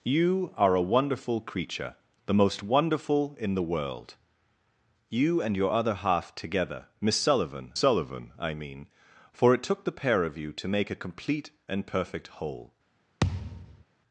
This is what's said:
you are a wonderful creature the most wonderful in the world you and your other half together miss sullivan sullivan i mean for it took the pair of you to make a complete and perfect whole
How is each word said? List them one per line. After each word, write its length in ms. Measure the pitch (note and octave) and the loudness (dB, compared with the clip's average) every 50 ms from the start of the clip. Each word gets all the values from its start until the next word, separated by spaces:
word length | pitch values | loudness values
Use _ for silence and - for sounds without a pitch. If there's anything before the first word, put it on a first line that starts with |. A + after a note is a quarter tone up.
| _ | _
you 480 | A#2+ C3+ D#3+ E3+ F3 F#3 F#3+ F#3 - - | 0 2 2 2 2 2 0 -2 -6 2
are 160 | - G2+ F#2+ F#2 | 4 4 6 6
a 80 | F#2 | 4
wonderful 600 | F2+ F2+ A2 B2+ C#3 C#3+ C3+ - - - A#2 A2 | 4 4 4 2 4 2 -4 -4 -2 -2 -2 -2
creature 520 | G#2+ - - F#2+ D#2 - - - C2+ B1 - _ _ _ _ _ _ | -4 -4 -6 -6 -4 -4 -6 -8 -8 -10 -12 _ _ _ _ _ _
the 80 | - G2 | 2 6
most 300 | G#2 G2+ G2 - - G2+ | 6 6 6 4 -2 -4
wonderful 720 | G2+ A#2+ C#3+ D#3+ E3 D#3 C#3+ - - D3 D3 D3 C#3+ D3 | 2 2 2 4 2 0 -2 0 0 2 2 2 0 -4
in 160 | - A2 G2 F#2+ | -6 -2 0 0
the 80 | F#2+ | 0
world 540 | F2 E2 E2+ D#2 C#2+ C2+ B1+ A#1+ B1 - - _ _ _ _ _ _ _ _ _ _ _ _ _ _ _ _ _ _ _ | 0 0 0 -2 -2 -4 -6 -8 -12 -16 -20 _ _ _ _ _ _ _ _ _ _ _ _ _ _ _ _ _ _ _
you 340 | A2+ A#2 C#3 E3 F3 E3+ A2+ | 0 0 2 2 2 0 0
and 120 | A2+ G2+ | 0 0
your 160 | F#2 G2 F#2+ | 0 2 2
other 220 | - A#2 A2+ A#2 G#2 | 2 2 0 0 -2
half 400 | F#2 F#2 G2 F2+ E2+ E2 - _ | 0 0 2 2 2 0 -6 _
together 540 | - - E2 E2+ F#2 F2 C#2+ C#2+ C2 C2 _ _ _ | -12 -10 -2 0 0 0 -2 -4 -12 -12 _ _ _
miss 180 | G#2 G#2+ - | 0 0 0
sullivan 580 | - - D3+ C#3+ A#2 F2 C#2+ C2+ C2+ C2 B1+ | 2 2 2 2 2 0 -2 -4 -12 -14 -10
sullivan 640 | - - - C#3 A#2+ F2+ D2 B1+ C2 B1+ A#1+ A#1+ - | -4 2 2 4 4 2 0 -4 -8 -12 -12 -14 -10
i 140 | - - D#2+ | -6 -6 -6
mean 360 | D#2 D2+ D2+ C#2+ C2+ C#2 D2 _ _ _ _ - - - - _ | -4 -6 -8 -12 -12 -14 -16 _ _ _ _ -20 -20 -20 -20 _
for 220 | _ - B2+ B2 B2 | _ 4 6 6 6
it 80 | - | 4
took 240 | - - G3 - - | 0 -4 -4 -2 -2
the 120 | F3 - | -8 -6
pair 260 | - - C3 A2+ F#2+ E2+ | -2 0 0 2 2 0
of 120 | D#2+ D2 | -2 -4
you 160 | D#2+ D2+ D2+ | -6 -10 -10
to 160 | D2+ - - | -10 -8 -6
make 220 | F#2 G2+ G#2 G2+ - | -2 -2 -2 -2 -2
a 60 | G2+ | -6
complete 560 | - - F#2 - - - - D3 D3+ - - _ _ _ | -8 -8 -12 -12 -8 -4 -4 -4 -4 -6 -12 _ _ _
and 200 | - F#2+ G2 F#2+ | -6 -6 -6 -6
perfect 420 | - - F#2 F2 - - E2+ - | -2 -2 -2 -2 -2 -8 -12 -12
whole 460 | - - - F2 D2+ C2+ A#1+ A#1+ A#1 _ _ _ _ _ _ _ _ _ _ - - - - - - - - - - - - - _ _ _ _ _ | -14 -12 -10 -8 -8 -8 -10 -14 -18 _ _ _ _ _ _ _ _ _ _ -2 -2 -2 -6 -10 -12 -14 -16 -18 -20 -20 -20 -20 _ _ _ _ _